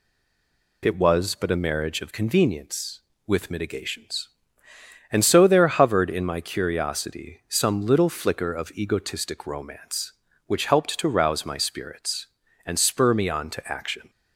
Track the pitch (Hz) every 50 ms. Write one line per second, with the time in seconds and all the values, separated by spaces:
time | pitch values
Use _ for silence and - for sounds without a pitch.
0 | _ _ _ _ _ _ _ _ _ _ _ _ _ _ _ _ - 113 - 92
1 | 90 85 85 87 92 98 - _ - 90 92 87 90 82 78 78 78 80 80 -
2 | 80 78 - - 107 110 131 190 185 120 85 73 73 _ - - - - - -
3 | _ _ _ _ _ - 101 87 - - 90 80 82 - - 65 - - - -
4 | _ _ - - - _ _ _ _ _ _ _ _ - - - - - - -
5 | _ _ - 107 104 - - 170 185 190 190 185 175 156 - - 139 120 107 95
6 | 92 87 85 90 90 90 85 85 - - - 101 92 87 85 82 78 73 69 -
7 | - - - 80 76 76 80 _ _ _ - - - 110 104 101 101 107 131 151
8 | 175 165 - - - 101 90 - 90 85 85 82 82 - - - 107 98 107 95
9 | - - - 95 - - 80 _ - 76 73 73 71 73 71 - - _ - -
10 | - - _ _ _ _ _ _ _ _ 104 - - - 143 151 151 - - -
11 | - 160 120 92 80 78 78 - - 78 73 69 - - _ - 64 73 76 -
12 | _ - - - - _ _ _ _ _ _ _ _ - 87 - - - - -
13 | 131 120 117 110 98 90 80 76 76 80 - - - - 76 69 - - - -
14 | - - _ _ _ _ _